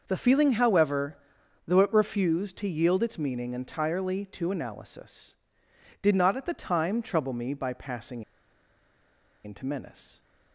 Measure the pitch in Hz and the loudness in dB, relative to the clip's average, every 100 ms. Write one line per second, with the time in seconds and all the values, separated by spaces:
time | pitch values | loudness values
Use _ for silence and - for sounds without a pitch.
0 | _ 190 247 277 294 214 240 185 151 143 | _ 0 4 4 4 4 4 4 4 0
1 | 143 - _ _ _ _ - 180 196 214 | -4 -10 _ _ _ _ 2 4 6 4
2 | 208 202 180 165 202 - 202 156 165 185 | 2 0 2 0 -2 -6 -6 2 2 2
3 | 226 - 143 123 123 123 127 - 156 175 | 0 -2 -4 -4 -4 -6 -6 -2 -2 0
4 | 185 190 196 - 175 190 123 107 104 - | -2 -4 -6 -6 -4 -4 -6 -10 -14 -18
5 | - - - _ _ _ _ _ - _ | -18 -20 -20 _ _ _ _ _ -20 _
6 | 208 190 180 226 311 302 - 175 165 226 | 2 4 2 2 -4 -8 -2 0 0 -2
7 | - 165 131 120 120 139 131 127 135 123 | 0 -2 0 -4 -4 -4 -4 -6 -8 -8
8 | - 120 107 _ _ _ _ _ _ _ | -8 -12 -12 _ _ _ _ _ _ _
9 | _ _ _ _ 104 98 131 147 - - | _ _ _ _ -16 -8 -6 -6 -8 -18
10 | - - _ _ _ | -20 -20 _ _ _